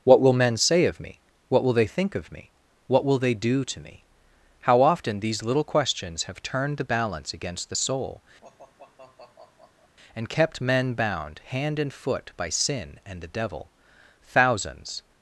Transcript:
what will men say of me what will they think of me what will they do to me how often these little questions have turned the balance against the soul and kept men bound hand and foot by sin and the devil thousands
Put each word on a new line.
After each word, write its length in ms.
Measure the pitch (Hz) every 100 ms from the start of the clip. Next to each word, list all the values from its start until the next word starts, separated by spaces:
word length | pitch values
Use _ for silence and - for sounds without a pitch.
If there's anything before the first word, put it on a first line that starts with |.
what 160 | - 131
will 140 | 131
men 240 | 127 123 113
say 280 | - 170
of 140 | 127 82
me 220 | - - _ _ _
what 160 | 127
will 100 | 127
they 120 | 117
think 300 | 110 - 196
of 160 | 95 -
me 200 | - - _ _ _ -
what 180 | 131
will 140 | 139 135
they 160 | 127
do 280 | 110 113 135
to 160 | 127 -
me 280 | 82 - _ _ _ _ _ _
how 200 | - 123
often 380 | 139 170 120 101
these 240 | 110 107
little 200 | 110 139
questions 600 | 151 151 135 - 90 85
have 180 | - 92
turned 380 | - 131 139 147
the 40 |
balance 520 | 135 117 113 80 71
against 340 | 80 92 87 -
the 60 |
soul 500 | 95 - 135 110 - _ - - _ 143 _ 139 _ 131 _ 120 - - _ - _ _ _ -
and 160 | - 113
kept 320 | - 160 -
men 320 | 127 131 127
bound 460 | 117 110 90 76 78 -
hand 340 | 127 151 151
and 120 | 143
foot 380 | - - 110 - -
by 140 | 85
sin 500 | - - 135 76 - -
and 160 | 90
the 120 | 85
devil 380 | 110 113 73 - _ _ _ - _
thousands 800 | _ 131 127 110 - 67 - - _ _